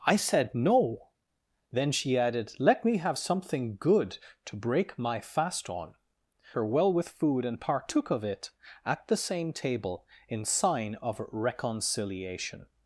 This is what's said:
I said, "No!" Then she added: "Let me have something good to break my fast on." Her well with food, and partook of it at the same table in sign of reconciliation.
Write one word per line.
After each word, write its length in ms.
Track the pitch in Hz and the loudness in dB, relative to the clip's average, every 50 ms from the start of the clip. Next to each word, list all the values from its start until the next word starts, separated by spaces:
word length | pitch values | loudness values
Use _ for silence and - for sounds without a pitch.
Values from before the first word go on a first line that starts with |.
| - | 4
I 100 | 143 185 | 4 4
said, 400 | 208 - - - 160 123 - - | 4 4 4 4 4 2 2 0
"No!" 540 | 120 123 175 240 262 190 117 113 - - _ _ _ _ _ _ _ _ _ _ _ _ _ | 2 4 6 6 6 4 2 -4 -8 -12 _ _ _ _ _ _ _ _ _ _ _ _ _
Then 200 | - 123 139 147 | -2 0 2 2
she 260 | 135 - - 139 127 | 0 0 0 2 2
added: 360 | 123 120 120 117 117 107 - - - | 4 4 2 2 0 -4 -4 -4 4
"Let 240 | 127 190 254 - - | 4 4 4 6 2
me 140 | 226 233 | 0 0
have 220 | 185 156 185 139 | 2 0 -2 -2
something 580 | - - - 175 185 - - - 135 127 117 104 | -2 -2 -2 -2 -2 0 -2 -2 -2 -2 -4 -6
good 420 | 95 - 151 202 208 127 92 - - - - - _ _ | -2 2 4 4 4 4 0 -6 -14 -18 -20 -20 _ _
to 100 | - - | -12 -10
break 420 | 104 98 117 123 165 - - - | -4 -2 0 2 2 0 0 -4
my 220 | - 120 117 117 110 | -4 -2 -2 -2 -4
fast 500 | - - - 151 160 175 - - - - | -6 -4 -2 -2 0 0 -4 -6 -8 -6
on." 260 | 90 87 82 78 - _ _ _ _ _ _ _ _ _ _ - | -6 -6 -8 -10 -14 _ _ _ _ _ _ _ _ _ _ -6
Her 140 | - 123 110 | -4 -2 0
well 280 | 107 120 151 180 196 185 | 2 2 4 4 4 2
with 160 | 175 170 - | 2 -2 -4
food, 360 | - _ 165 151 139 127 120 | -4 _ 2 2 2 2 0
and 140 | 123 120 120 | -2 -4 -4
partook 520 | - - 147 131 - - - 294 285 - | -2 -2 -2 -2 -2 0 -2 -2 0 0
of 120 | 156 117 104 | -2 0 0
it 280 | 104 95 - - - _ _ - - - - _ | -4 -4 -4 -8 -16 _ _ -20 -20 -20 -10 _
at 220 | 123 127 - _ | -4 -4 -4 _
the 100 | - 220 | -2 -2
same 360 | 208 - - 190 175 165 165 156 | 0 0 -4 -4 -4 -4 -4 -6
table 520 | - - 135 123 110 98 95 90 - _ _ - - _ _ | -4 -2 -2 -2 -2 -2 -4 -6 -6 _ _ -20 -20 _ _
in 160 | 120 107 110 | -6 -4 -2
sign 500 | - - - - 190 160 123 110 104 107 - | -2 0 2 2 2 2 0 -2 -4 -6 -4
of 200 | - 120 107 - 110 - | -4 -4 -4 -4 -8 -8
reconciliation. 1400 | - 110 110 123 - - - 120 113 110 - - - 117 104 98 98 92 92 92 92 90 - - - 104 - _ _ _ _ | -4 -2 -2 -2 -2 -2 -4 -4 -4 -2 -4 -2 -2 -2 -2 -4 -4 -6 -6 -6 -6 -6 -8 -8 -10 -14 -18 _ _ _ _